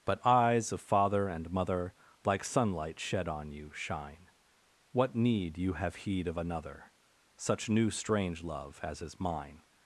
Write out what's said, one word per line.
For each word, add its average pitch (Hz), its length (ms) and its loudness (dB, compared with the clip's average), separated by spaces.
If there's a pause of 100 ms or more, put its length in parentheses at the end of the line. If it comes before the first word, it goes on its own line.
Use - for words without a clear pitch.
But 98 200 -2
eyes 117 460 6
of 92 100 -4
father 101 460 4
and 82 240 -6
mother 90 420 0 (320)
Like 101 180 2
sunlight 87 560 -2
shed 90 280 -2
on 76 240 -6
you 73 220 -14
shine: 73 560 -10 (640)
What 127 240 2
need 107 420 2
you 90 160 0
have 85 220 -4
heed 92 320 -2
of 85 100 -4
another 80 560 -6 (440)
Such - 320 -2
new 110 200 4
strange 95 540 -2
love 71 400 -8
as 78 180 -8
is 80 180 -12
mine? 76 440 -6 (220)